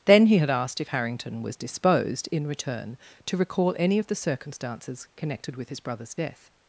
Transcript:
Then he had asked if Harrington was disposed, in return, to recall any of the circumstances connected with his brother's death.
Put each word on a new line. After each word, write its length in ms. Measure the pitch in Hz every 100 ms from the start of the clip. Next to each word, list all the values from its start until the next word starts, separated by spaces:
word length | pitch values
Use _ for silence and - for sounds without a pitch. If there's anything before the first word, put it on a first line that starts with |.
Then 200 | - 208 220
he 120 | 208
had 100 | 147
asked 320 | 127 127 -
if 80 | 151
Harrington 520 | 135 117 120 - 113
was 140 | 113
disposed, 720 | - 120 - 180 156 - - -
in 160 | 160 147
return, 500 | 143 - 117 107 123 - -
to 120 | - 185
recall 380 | 180 - 180 180
any 220 | 175 202
of 100 | 208
the 80 |
circumstances 920 | 202 - 131 147 - 123 120 - 127 - -
connected 400 | 156 139 - 131
with 120 | 123
his 120 | 135
brother's 340 | - 113 120
death. 380 | - 160 - _ _